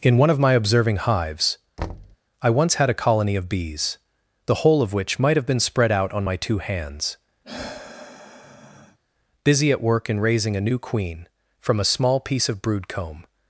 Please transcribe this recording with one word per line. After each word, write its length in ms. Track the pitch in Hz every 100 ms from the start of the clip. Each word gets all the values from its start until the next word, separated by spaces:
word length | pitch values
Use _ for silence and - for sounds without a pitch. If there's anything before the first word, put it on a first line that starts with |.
In 140 | 131 120
one 140 | 151
of 80 | 143
my 140 | 139
observing 440 | 127 104 120 113 98
hives, 640 | - 101 80 78 - - _ - - - 50 _ _ _
I 80 | 123
once 240 | 117 170
had 160 | - 135
a 100 | 110
colony 360 | - 110 104 101
of 120 | 90
bees, 480 | 98 82 76 - - _ _ _ _
the 120 | - 113
whole 260 | 160 156
of 100 | 107
which 260 | 98 95 -
might 180 | 139 156
have 100 | 127
been 140 | 127
spread 300 | - - 117
out 220 | 101 98
on 140 | 104
my 100 | 98
two 240 | 92 - 107
hands, 580 | - 95 73 73 - - _ _ - - - - - - - - - - - - - - - _ _ _ _ _
busy 300 | - 139 147
at 80 | 131
work 280 | 113 113 -
in 120 | 107
raising 340 | 113 113 110
a 60 | 98
new 180 | 104 127
queen, 480 | - 113 90 82 85 _ _ _
from 200 | - 107
a 60 |
small 340 | 98 - 127 131
piece 280 | - 131 -
of 140 | 104
brood 260 | 113 101 90
comb. 380 | - 82 78 - _